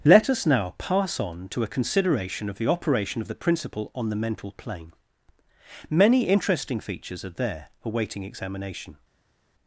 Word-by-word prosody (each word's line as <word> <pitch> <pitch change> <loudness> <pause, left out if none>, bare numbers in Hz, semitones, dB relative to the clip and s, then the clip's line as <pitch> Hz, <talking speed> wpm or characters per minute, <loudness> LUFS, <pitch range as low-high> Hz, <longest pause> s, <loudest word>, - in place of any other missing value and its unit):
Let 210 - +10
us 245 -9 0
now 105 -11 +3
pass 190 0 0
on 90 -1 -5
to 120 - -2
a 115 - 0
consideration 120 - 0
of 100 - -8
the 115 - -2
operation 125 - +1
of - - -8
the - - -6
Principle 160 -11 -1
on 120 -4 -3
the 105 - -2
Mental 110 -2 -4
Plane. 85 -5 -10 1.0
Many 215 +10 +7
interesting 185 - +2
features 95 -3 -8
are 90 -2 -9
there - - -4
awaiting 110 -3 -3
examination. 95 -1 -8
110 Hz, 155 wpm, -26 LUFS, -, 1.0 s, Let